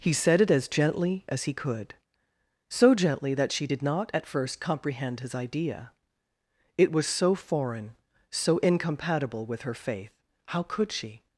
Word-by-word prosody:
He 170 - +2
said 170 +5 +5
it 215 - +6
as 135 -7 +4
gently 175 +5 +1
as 135 -2 -3
he 145 - -3
could; 115 -8 -6 0.8
so 245 +2 +8
gently 140 - 0
that 140 0 +1
she 145 - -1
did 140 -1 -3
not 165 +10 -1
at 155 0 -2
first 130 -1 -4
comprehend 135 -6 -4
his 130 0 -9
idea. 125 -1 -5 0.9
It 180 -1 +6
was 155 -2 +2
so 180 +5 +3
foreign, 120 - -4 0.3
so 165 -1 +2
incompatible 155 - 0
with 115 0 -7
her 120 -4 -5
faith, 110 -5 -7 0.3
how 175 0 -3
could 210 +4 -2
she? 110 0 -7
145 Hz, 165 wpm, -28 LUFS, 125-170 Hz, 0.9 s, so